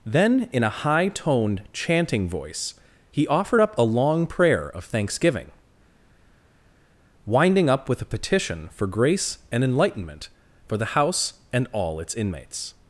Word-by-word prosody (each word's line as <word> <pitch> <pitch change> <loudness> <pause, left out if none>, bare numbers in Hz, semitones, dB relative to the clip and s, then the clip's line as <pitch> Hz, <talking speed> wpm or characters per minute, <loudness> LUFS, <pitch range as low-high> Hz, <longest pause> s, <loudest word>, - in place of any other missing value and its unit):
Then 220 - +3
in 125 -3 +1
a 110 -1 -2
high 155 +5 +3
toned 110 - -1
chanting 165 - 0
voice 90 +1 -6 0.4
he 150 - 0
offered 195 - +3
up 215 0 +3
a - - +4
long 140 +9 +2
prayer 160 - +2
of 90 +4 -13
thanksgiving, 115 +10 -1 1.7
winding 175 - +4
up 135 +1 +1
with 125 -1 -1
a 110 - -11
petition 110 - -2
for 105 - -5
grace 125 - +1
and 120 +1 +1
enlightenment 110 - -1 0.4
for 110 - -3
the 110 -1 -4
house 150 +5 +1
and 125 0 0
all 85 -7 -3
its 80 0 -6
inmates. 100 -6 -6
125 Hz, 145 wpm, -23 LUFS, 105-170 Hz, 1.7 s, a